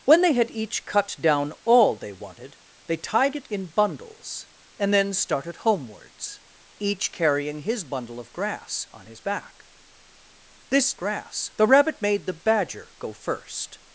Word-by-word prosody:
When 310 +5 +9
they 355 -3 +5
had 235 -2 +2
each 220 0 -4
cut 205 -1 +1
down 150 -2 +2
all 235 -1 +7
they 100 - -10
wanted 95 - -15 0.3
they 165 -1 -1
tied 260 - +1
it 285 - -8
in 195 -3 -4
bundles 435 - -3 0.3
and 200 0 +1
then 200 -1 +4
started 170 -2 -1
homewards, 150 - -3 0.4
each 200 -2 -1
carrying 150 -2 0
his 220 +4 -2
bundle 125 -4 -7
of 120 - -12
grass - - -4
on - - -19
his 115 0 -17
back. 200 0 -6 1.0
This 275 0 +4
grass 205 +3 -4
the 215 - +6
rabbit 285 +3 +6
made 205 -1 +1
the 185 - -3
badger 205 +2 -1
go - - -7
first. - - -6
200 Hz, 155 wpm, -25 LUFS, 155-230 Hz, 1.0 s, When